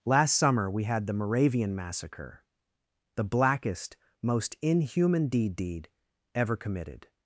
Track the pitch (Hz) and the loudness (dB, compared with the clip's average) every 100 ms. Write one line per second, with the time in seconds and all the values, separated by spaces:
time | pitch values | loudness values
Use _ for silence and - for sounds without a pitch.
0 | 117 139 151 - 147 123 95 104 104 113 | 4 4 4 4 4 4 0 -2 -2 -2
1 | 104 104 104 120 143 123 101 95 90 - | -2 -2 0 2 2 2 -2 -4 -6 -8
2 | 80 - 65 - _ _ _ _ _ _ | -10 -12 -14 -16 _ _ _ _ _ _
3 | _ - 101 120 131 135 117 87 - - | _ -6 -2 2 2 2 -4 -6 -10 -18
4 | _ _ 113 120 - - 156 170 143 - | _ _ -2 -2 -2 -4 2 2 2 2
5 | 175 170 143 123 107 87 90 85 76 _ | 2 2 2 2 0 -2 -6 -6 -10 _
6 | _ _ _ 123 117 113 107 95 80 60 | _ _ _ -2 -2 -2 -4 -6 -8 -14
7 | - _ | -20 _